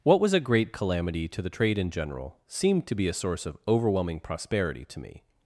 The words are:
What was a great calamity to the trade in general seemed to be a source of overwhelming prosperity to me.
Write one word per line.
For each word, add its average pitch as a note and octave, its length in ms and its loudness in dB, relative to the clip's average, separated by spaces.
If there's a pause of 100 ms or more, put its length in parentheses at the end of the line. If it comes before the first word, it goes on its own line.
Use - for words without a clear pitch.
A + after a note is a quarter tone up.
What F3+ 160 6
was G3+ 140 4
a F#3+ 60 4
great A#2+ 340 2
calamity F2 540 -2
to - 160 -8
the F2+ 60 -4
trade G#2+ 280 0
in F#2 140 -2
general C#2 560 -6
seemed F#3+ 400 2
to A#2 80 -2
be G2 120 0
a E2+ 60 0
source F2+ 320 -4
of D2+ 220 -8
overwhelming F#2+ 520 2
prosperity D#2+ 640 -4
to - 140 -14
me. G1+ 220 -16 (240)